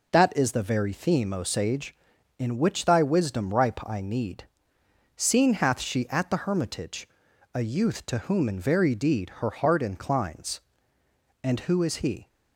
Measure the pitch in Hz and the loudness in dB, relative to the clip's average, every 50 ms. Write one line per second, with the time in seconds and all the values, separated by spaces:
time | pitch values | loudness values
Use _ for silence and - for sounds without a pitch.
0 | _ _ - 165 185 180 - 147 135 113 - 120 98 92 117 107 104 101 98 - | _ _ 6 6 6 6 4 0 0 0 0 -2 -2 0 0 0 0 -2 -4 -2
1 | - 175 180 135 110 95 98 92 90 - - 113 104 107 127 143 - - _ _ | 0 2 2 2 2 -2 -4 -4 -4 -2 -2 0 0 0 0 -2 -6 -12 _ _
2 | _ _ _ _ _ _ _ _ 123 120 120 117 151 202 - - - - 170 170 | _ _ _ _ _ _ _ _ -4 -4 0 0 0 0 0 0 2 4 6 6
3 | 156 131 151 180 175 143 - 120 104 92 101 117 127 120 - - - - 110 101 | 4 4 2 2 2 0 -2 -4 -4 0 2 4 4 2 2 -6 -8 -8 -8 -6
4 | 95 95 113 127 120 92 87 - - _ _ _ _ _ _ _ _ _ _ _ | -6 -4 -4 -4 -4 -4 -8 -12 -18 _ _ _ _ _ _ _ _ _ _ _
5 | _ _ _ - - - - 240 269 269 220 - - 135 123 - - - - 131 | _ _ _ -4 -2 2 2 4 4 4 2 2 2 2 2 0 -4 -4 -2 -4
6 | 120 - 131 160 180 _ - 175 - 190 202 180 131 - - - 85 78 - - | -2 -2 -2 -4 -2 _ -4 -4 -2 -2 -2 -2 -2 -4 -6 -10 -10 -10 -12 -14
7 | - _ _ _ _ _ _ _ _ _ _ 127 120 110 120 175 233 208 - - | -14 _ _ _ _ _ _ _ _ _ _ -4 -4 -2 -2 0 0 0 -2 -4
8 | - - - 117 - - 196 202 147 110 98 92 87 131 160 190 190 151 120 101 | -8 -6 -6 -6 -2 -2 0 0 0 0 -2 -2 0 0 2 4 2 2 2 0
9 | 131 156 156 107 90 - - - - 110 - - - 147 170 160 131 104 98 - | 0 0 0 0 -2 -6 -8 -4 -4 -4 -2 0 2 2 2 2 0 -4 -6 -8
10 | - - 139 131 104 82 - - - - - - _ _ _ _ _ _ _ _ | -4 -2 -2 -2 -2 -4 -8 -12 -10 -10 -10 -10 _ _ _ _ _ _ _ _
11 | _ _ _ _ _ _ _ _ - 131 123 117 - - 175 180 170 160 - - | _ _ _ _ _ _ _ _ -2 -2 -2 -2 0 0 0 0 0 -2 -2 -2
12 | - 143 95 - - _ _ _ _ _ _ | -4 -4 -4 -4 -12 _ _ _ _ _ _